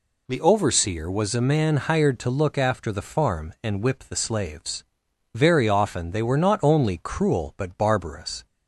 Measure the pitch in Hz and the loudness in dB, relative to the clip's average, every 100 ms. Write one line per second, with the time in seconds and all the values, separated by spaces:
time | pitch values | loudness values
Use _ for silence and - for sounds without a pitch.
0 | _ _ - 127 160 214 151 - - 85 | _ _ -8 2 4 4 2 2 0 -4
1 | 80 98 107 120 123 151 156 147 - 160 | -4 -2 -2 0 2 2 2 0 2 2
2 | 147 120 123 135 151 - 127 - 120 98 | 2 0 -4 0 0 0 -2 -2 -4 -6
3 | - - 139 85 78 - 113 98 120 - | -4 -2 0 -2 -8 -8 -6 -2 -2 -4
4 | - - - 113 87 78 - - _ _ | -8 -6 -4 -4 -4 -8 -12 -12 _ _
5 | _ _ _ 113 151 165 110 101 104 92 | _ _ _ 0 4 4 4 2 0 -2
6 | 85 104 113 139 185 208 147 156 113 85 | -6 -4 0 2 2 2 4 4 2 -2
7 | - - 202 104 78 - 92 - 107 107 | -8 -2 0 0 -4 -8 -10 -2 0 2
8 | 85 82 - - - _ | -2 -12 -12 -14 -16 _